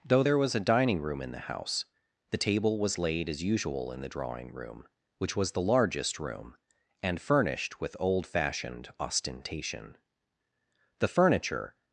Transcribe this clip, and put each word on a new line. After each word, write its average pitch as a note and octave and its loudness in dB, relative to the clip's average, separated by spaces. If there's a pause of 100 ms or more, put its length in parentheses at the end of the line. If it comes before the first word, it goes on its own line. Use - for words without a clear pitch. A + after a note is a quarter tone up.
Though C3 6
there C#3+ 4
was C#3 2
a A2 2
dining- A2+ 4
room D2 -2
in B1+ -6
the - -10
house, - -6 (460)
the G#2+ -2
table G#2+ 2
was G2+ 0
laid E2 0
as D2+ -4
usual C#2+ -2
in B1+ -8
the C2+ -6
drawing B1 -6
room, A#1 -12 (300)
which - -2
was G2 2
the F#2 0
largest F#2+ 2
room, A#1+ -8 (480)
and F2 -2
furnished A2 0
with - -4
old F#2 2
fashioned C2 -4
ostentation. B1+ -6 (1040)
The G#2 2
furniture G2 2 (180)